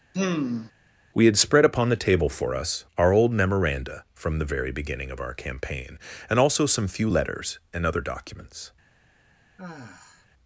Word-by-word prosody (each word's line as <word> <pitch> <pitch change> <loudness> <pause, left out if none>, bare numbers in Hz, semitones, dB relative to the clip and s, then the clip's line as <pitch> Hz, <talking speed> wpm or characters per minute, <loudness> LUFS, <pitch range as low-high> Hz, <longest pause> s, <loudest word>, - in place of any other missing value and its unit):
We 115 - +5
had 110 -2 +6
spread 145 +10 +7
upon 120 -5 +3
the 120 - +3
table 90 -5 +1
for - - -5
us - - -3
our 90 +2 +4
old 115 +3 +5
memoranda 95 - -1
from 80 -2 -5
the 80 - -3
very 65 -2 -4
beginning 70 -1 -8
of 65 - -11
our - - -9
campaign, 65 +1 -10 0.3
and 110 +3 +2
also 145 +3 +4
some 115 -7 +4
few 110 +4 -3
letters 105 - -2
and 85 -1 -5
other 80 - -1
documents. - - -12
95 Hz, 150 wpm, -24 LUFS, 75-115 Hz, 0.3 s, spread